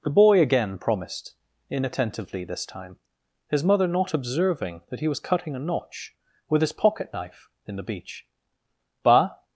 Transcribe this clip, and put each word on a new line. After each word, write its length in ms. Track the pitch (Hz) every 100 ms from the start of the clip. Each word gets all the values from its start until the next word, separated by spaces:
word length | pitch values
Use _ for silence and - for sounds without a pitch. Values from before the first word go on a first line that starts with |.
The 60 | 151
boy 320 | 151 214 202
again 360 | 143 127 101 98
promised, 580 | - 104 90 - - _ _ _ _
inattentively 760 | 135 131 - 113 - 98 95
this 220 | 87 90
time, 320 | - 95 92 92 _ _ _ _ _
his 140 | 147
mother 240 | 170 196 180
not 260 | 175 185
observing 680 | 147 120 135 190 170 90 85 _
that 100 | 120
he 80 | 151
was 120 | 143
cutting 360 | - 180 -
a 40 | 131
notch 560 | 151 156 - - - _ _ _ _
with 120 | 151
his 100 | 151
pocket 400 | - 214 - -
knife 360 | 92 90 - _ _ -
in 80 |
the 80 | 98
beech 420 | 101 98 - - _ _ _ _ _ _ _ _
ba 320 | 120 120 185 - _